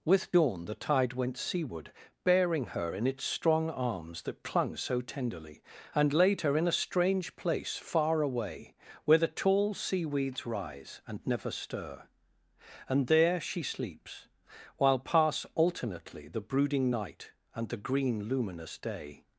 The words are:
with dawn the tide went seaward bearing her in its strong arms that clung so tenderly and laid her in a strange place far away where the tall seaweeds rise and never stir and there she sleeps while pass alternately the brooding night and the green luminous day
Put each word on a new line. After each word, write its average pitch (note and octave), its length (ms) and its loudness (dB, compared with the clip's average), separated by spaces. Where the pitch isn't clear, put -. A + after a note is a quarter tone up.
with F3+ 300 2
dawn A2+ 340 2
the G#2 140 -6
tide C3 340 2
went B2+ 240 -2
seaward A2 540 -6
bearing F3 440 2
her E2+ 280 -2
in G#2+ 100 -2
its C3+ 200 -2
strong D#3+ 440 2
arms G2 540 -4
that - 200 -8
clung D3 340 -2
so B2 240 -4
tenderly F#2+ 600 -8
and D3+ 200 2
laid F#3 280 4
her D3 160 2
in E3 100 2
a - 120 0
strange F#3 560 0
place - 420 -4
far D#3 440 0
away A#2+ 540 -2
where D#3+ 140 8
the D#3+ 80 2
tall G3+ 460 2
seaweeds C#3+ 720 -2
rise E2 640 -6
and G#2+ 200 -8
never A#2+ 240 0
stir E2 560 -8
and C3+ 200 2
there E3 340 4
she - 220 -6
sleeps - 640 -8
while C3+ 220 6
pass D#3 560 2
alternately G#2+ 720 -2
the G2+ 140 -4
brooding C3+ 500 2
night G#2+ 420 -4
and A2+ 140 -4
the A2 80 -4
green A#2+ 480 0
luminous G2+ 520 -4
day D#2+ 500 -8